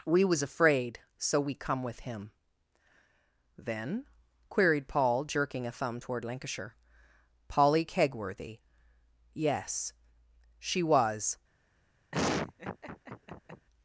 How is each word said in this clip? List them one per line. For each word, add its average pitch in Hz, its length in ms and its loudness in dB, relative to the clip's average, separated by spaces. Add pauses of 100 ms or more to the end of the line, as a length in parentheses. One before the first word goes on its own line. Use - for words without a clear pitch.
We 180 200 6
was 175 160 2
afraid, 135 580 2 (180)
so - 240 0
we 139 140 -2
come 131 280 -4
with 120 180 -6
him." 107 300 -8 (1300)
"Then?" 117 500 -6 (440)
queried 160 380 2
Paul, 131 360 2
jerking 139 420 -2
a 120 60 -6
thumb 120 300 -6
toward 120 240 -6
Lancashire. 117 500 -8 (720)
"Polly 151 400 4
Kegworthy? 110 720 -2 (760)
Yes. 143 580 -2 (680)
She - 240 -2
was 120 560 2 (2500)